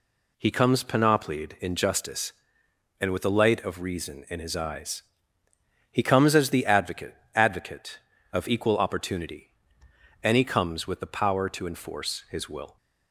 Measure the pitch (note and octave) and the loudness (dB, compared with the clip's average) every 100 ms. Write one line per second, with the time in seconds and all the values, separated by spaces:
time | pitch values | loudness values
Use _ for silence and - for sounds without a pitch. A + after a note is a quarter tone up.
0 | _ _ _ _ A2+ - B2+ B2+ - A2+ | _ _ _ _ -2 4 4 4 0 2
1 | A2+ G#2+ - D2+ D#2 - F#2 F2+ G2 F#2+ | 4 4 0 -8 -8 -8 -6 0 0 0
2 | - - - _ _ _ _ _ _ _ | -6 -10 -10 _ _ _ _ _ _ _
3 | F#2+ F#2 G2+ G#2 A2 A2+ G2 F2 F2+ F2 | -2 0 0 4 4 4 -2 -6 -6 -6
4 | - C#2 - E2+ E2 E2+ D#2+ C#2+ - - | -8 -12 -10 -10 -6 -6 -6 -8 -10 -12
5 | _ _ _ _ _ _ _ _ _ - | _ _ _ _ _ _ _ _ _ -2
6 | - C3 D3+ D3+ C3 C3 G#2 G2+ F2+ E2+ | 4 6 8 4 4 0 4 2 2 -10
7 | B1+ _ _ A2+ A2 F#2 - D2 - - | -14 _ _ 2 2 0 -12 -16 -16 -20
8 | _ _ _ F#2 - A#2 A2+ G#2 F#2+ F#2 | _ _ _ -6 -2 -2 0 2 0 -2
9 | - F#2 D#2 D2 _ _ _ _ - _ | -4 -6 -6 -12 _ _ _ _ -20 _
10 | _ _ A2 A#2 C3 A2+ E2+ D#2+ - F2+ | _ _ 2 4 4 0 0 -4 -6 -8
11 | F2+ - G#2 F#2+ F#2+ - F2+ E2 - D2+ | -8 -2 0 0 -2 -6 -10 -10 -12 -10
12 | - - - E2 - D2 C#2 _ _ _ | -8 -10 -10 -10 -8 -12 -14 _ _ _
13 | _ | _